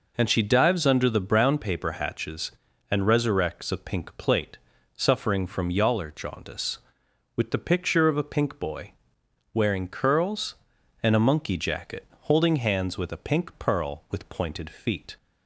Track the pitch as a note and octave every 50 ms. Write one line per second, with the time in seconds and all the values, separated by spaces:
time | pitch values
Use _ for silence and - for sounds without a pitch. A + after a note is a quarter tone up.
0 | _ _ _ - A#2 A2 - A#2+ G#2 G#2 B2+ B2 C#3+ E3+ F#3 F3 D3+ C#3+ C3 B2+
1 | B2+ B2 A2 G#2+ F#2+ G2 G#2+ G#2+ A#2+ C3+ D3 D3 - G#2+ F2+ D#2+ - E2 D#2 -
2 | D2+ C#2+ - - - - D#2+ D#2+ - - - _ _ _ _ _ _ _ G#2 G2+
3 | G2 G#2 A2+ A#2+ A#2 A#2 G2+ F#2+ F2+ E2+ - _ - - F#2+ F2 _ - - F2+
4 | D#2+ - _ - - - B2 F2 D2 - - - _ _ _ _ _ _ _ -
5 | - - C3 - - A2 G2+ G2 F#2 F2 - - F2+ F2 F2 G2 G#2 A#2+ B2 G#2
6 | E2 D2+ D2+ - - D#2+ - - - - - - - - - - _ _ _ _
7 | _ _ _ _ _ _ _ - A#2 - - A2+ - - E3+ F3+ F3+ - - E3+
8 | D#3+ D#3+ D3 D3 D3 - - D3 D3 C#3+ - _ F2+ D#2 D2+ C#2 C#2+ - _ _
9 | _ _ _ _ _ _ _ _ _ _ _ A2+ G#2+ G#2 G2 F#2+ F#2 F2+ - -
10 | - C3+ C#3+ D#3 F3 G3 G#3+ G#3 - - - _ _ _ _ _ _ _ _ _
11 | - A2+ A2 A2 A2+ B2+ D3 D#3 D3+ - F#2 D#2+ - E2+ D2+ - - - - -
12 | - _ - _ _ - D3+ D#3+ E3 E3+ D#3+ C#3 A#2 A2 G2 F#2+ F#2 F#2 - -
13 | F2+ - - - _ - D3 E3 F3 - _ _ - - G#2+ F2 D#2 D2 D2 -
14 | _ _ - G2 - _ - - F2+ D#2+ D#2 - D#2+ D2+ - - - A#2+ G2 D2+
15 | _ - - _ _ _ _ _ _